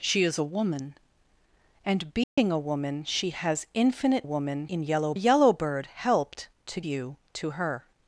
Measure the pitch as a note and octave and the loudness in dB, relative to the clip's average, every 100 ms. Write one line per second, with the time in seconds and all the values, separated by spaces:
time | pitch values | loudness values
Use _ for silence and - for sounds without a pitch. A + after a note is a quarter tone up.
0 | - G3+ F3 D#3 D3 F#3 G#3+ C#3+ C#3 - | 0 2 2 0 -2 -2 -2 -2 -6 -14
1 | _ _ _ _ _ _ _ _ G3 G3 | _ _ _ _ _ _ _ _ -2 -2
2 | D#3 A#3 B3 - G#3 D#3+ D3 C#3+ C#3+ C#3+ | -2 -4 0 2 2 0 0 -2 -2 -4
3 | D3+ - F#3 - E3+ D#3 - A3+ B3 B3+ | -4 -4 -4 -2 -2 -2 -4 2 2 4
4 | C4+ C4 C#3+ D3 C#3+ C#3 D#3 F3 D3+ D#3 | 2 2 0 -2 -2 -4 -4 -4 0 0
5 | D3+ D3+ A3 C#4+ C4+ F3 D#3 C#3 C3 - | 0 2 4 6 6 6 -2 -4 -8 -4
6 | B3 G#3 C#3+ - - _ - - E3 C#3 | 2 2 0 -8 -18 _ -12 -8 -6 -6
7 | B2+ D3 _ - D#3 D3+ E3+ B2+ _ _ | -6 -12 _ -8 -6 -4 -4 -4 _ _